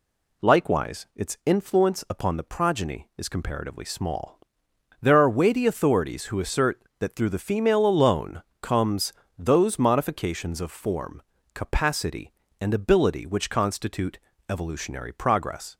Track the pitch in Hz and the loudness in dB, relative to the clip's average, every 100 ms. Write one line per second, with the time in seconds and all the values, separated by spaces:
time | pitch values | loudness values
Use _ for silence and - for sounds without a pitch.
0 | _ _ _ _ 104 151 - 82 57 - | _ _ _ _ 4 4 4 -2 -2 -10
1 | - - 101 - 151 196 - 190 190 185 | -14 -8 -8 -4 0 0 2 4 4 0
2 | - - 98 80 - - 170 139 82 67 | -8 -4 -2 -2 -6 -2 -2 -2 -6 -6
3 | - - - 92 80 71 71 65 - - | -14 -12 -6 -6 -6 -8 -10 -12 -12 -6
4 | 90 57 - _ _ _ _ _ _ _ | -4 -4 -10 _ _ _ _ _ _ _
5 | 123 147 147 110 185 247 240 - 156 110 | 6 6 6 4 2 2 0 2 2 2
6 | 73 60 - 101 90 - 131 - _ _ | 0 -8 -6 -4 -2 0 0 0 _ _
7 | 101 - 110 90 - 208 226 214 214 185 | -6 -2 -2 -2 -2 0 2 4 4 6
8 | 135 82 50 85 _ _ - 120 110 101 | 4 4 -4 -14 _ _ 0 2 2 0
9 | - _ _ - 90 156 208 214 120 127 | -4 _ _ -6 2 4 4 2 2 2
10 | 160 - 92 85 85 82 87 - 110 85 | 0 -6 -6 -4 -6 -6 -8 -6 -4 -4
11 | 50 - _ _ _ - - - 151 147 | -6 -14 _ _ _ -10 -4 0 0 -2
12 | 82 - - _ _ _ 101 107 98 196 | -6 -8 -14 _ _ _ -2 -2 4 4
13 | 117 76 85 101 - 120 101 - 110 - | 4 0 -6 -4 -2 0 0 -2 -8 -4
14 | 92 - _ _ - 95 82 76 - 67 | -6 -8 _ _ -8 -6 -6 -8 -8 -10
15 | 60 - 131 107 - - - | -12 -6 0 0 -2 -10 -14